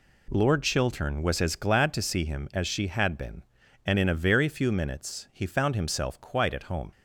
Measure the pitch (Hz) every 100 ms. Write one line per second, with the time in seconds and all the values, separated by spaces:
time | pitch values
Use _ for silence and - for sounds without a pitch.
0 | _ _ - 98 113 156 - 139 127 -
1 | 73 71 85 85 85 - 104 110 151 120
2 | - 92 80 71 71 95 85 - 98 113
3 | 101 73 62 55 - _ _ _ - 98
4 | 92 80 90 113 151 - 127 98 76 65
5 | - - - - 95 - 143 120 82 -
6 | 65 - - 127 101 69 - 87 53 _